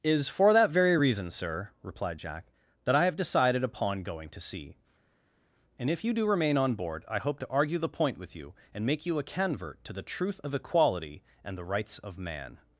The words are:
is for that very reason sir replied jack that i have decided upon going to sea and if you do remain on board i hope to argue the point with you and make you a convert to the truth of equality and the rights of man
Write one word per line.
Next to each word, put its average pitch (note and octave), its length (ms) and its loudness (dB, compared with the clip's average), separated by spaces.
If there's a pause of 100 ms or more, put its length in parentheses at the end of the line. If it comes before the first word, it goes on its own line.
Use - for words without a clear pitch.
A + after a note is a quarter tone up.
is D#3 260 2
for G#3 240 6
that A3 160 6
very F3+ 280 4
reason A2 340 2
sir F2 420 -6 (100)
replied F2+ 360 -6
jack D#2+ 300 -10 (380)
that B2+ 120 4
i D#3 80 4
have F3+ 120 0
decided B2+ 480 2
upon G2+ 380 -2
going E2 280 -8
to - 100 -14
sea D#2+ 360 -6 (1000)
and B2+ 120 -2
if E3 140 -2
you A3+ 100 0
do A3 120 2
remain E3 300 4
on C3 200 2
board E2 320 -6
i A2 100 -2
hope C#3 220 -2
to B2+ 100 -8
argue D3+ 280 0
the D#3 100 -2
point C#3 300 -2
with F2+ 160 -12
you D2 200 -12 (200)
and G#2 120 -4
make D3+ 200 -2
you E3 120 -2
a C#3+ 60 -4
convert A#2+ 600 -4
to - 80 -12
the F#2+ 100 -6
truth - 420 -4
of C#3 100 -4
equality F#2+ 680 0 (220)
and F#2+ 140 -8
the F2 60 -8
rights G2+ 340 -2
of F#2+ 200 -10
man D2+ 400 -8 (220)